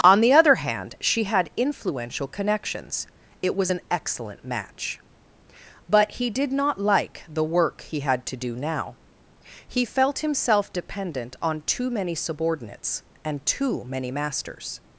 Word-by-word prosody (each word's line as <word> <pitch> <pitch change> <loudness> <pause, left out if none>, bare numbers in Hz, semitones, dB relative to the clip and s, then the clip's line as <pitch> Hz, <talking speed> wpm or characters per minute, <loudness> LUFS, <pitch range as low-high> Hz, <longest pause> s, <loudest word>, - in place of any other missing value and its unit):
On 190 +3 +11
the 235 +4 +7
other 300 -2 +10
hand, - - -4
she 225 -2 +3
had 190 -6 +2
influential 145 - -2
connections. 205 +7 -2 0.4
It 185 - +1
was 190 -1 +1
an 180 -1 0
excellent - - -3
match. - - -5 0.9
But 210 0 +5
he 245 -1 -1
did 270 +4 -1
not 280 -1 +1
like 200 0 +2
the 155 0 -1
work 170 +2 +1
he 155 - -5
had 130 -3 0
to 130 - -4
do 120 -1 -5
now. 150 +6 -4 0.7
He 250 - +1
felt 265 +3 +2
himself 245 -9 +2
dependent 170 -9 -6
on 160 -2 -1
too 250 +11 0
many 190 -8 -2
subordinates 160 -6 -3 0.2
and 145 -2 -4
too 275 -2 +1
many 130 0 -5
masters. 145 +1 -4
185 Hz, 150 wpm, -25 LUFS, 150-235 Hz, 0.9 s, On